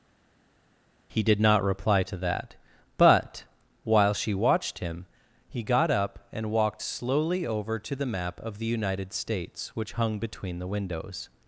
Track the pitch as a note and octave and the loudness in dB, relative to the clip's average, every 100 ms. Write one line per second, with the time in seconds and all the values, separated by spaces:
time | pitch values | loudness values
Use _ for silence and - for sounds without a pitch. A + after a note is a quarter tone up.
0 | _ _ _ _ _ _ _ _ _ _ | _ _ _ _ _ _ _ _ _ _
1 | _ A2+ G#2+ G#2 G#2+ G#2 G2 F#2+ - G2 | _ 0 2 4 6 4 2 0 2 2
2 | F#2+ F2+ F2 F#2+ - - _ _ _ - | 2 -4 -2 -4 -6 -18 _ _ _ 6
3 | E3+ G#2 - - - _ _ _ A#2 G#2+ | 6 6 2 -16 -20 _ _ _ 2 4
4 | G2+ G#2 - G2 A#2 F3 - - F2 E2 | 4 2 -2 0 2 2 -2 -6 -6 -6
5 | F2 _ _ _ _ B2+ A2 B2 D#3+ A2+ | -12 _ _ _ _ -8 0 0 2 0
6 | G2+ - _ A2+ A2 A2 G#2+ - - - | 0 -6 _ -6 -2 2 0 -2 -10 -6
7 | A#2+ C#3 D#3+ F3+ C3+ G#2+ G#2 A2+ - C3+ | 0 0 0 -2 -2 -2 -2 -6 -4 -4
8 | C3+ G2 F2+ - A2+ G#2 A2+ A2+ G#2 F#2+ | -2 -2 -4 -6 -10 -4 -2 0 0 -2
9 | F#2+ - - G2+ E2+ - - - A2 - | -4 -8 -4 -4 -4 -10 -10 -6 -6 -2
10 | A2+ G#2+ G#2+ - F#2+ F2 F2+ G2+ F#2+ E2+ | 0 0 -6 -6 -6 -6 -4 -4 -2 -4
11 | - F2+ - _ | -6 -12 -16 _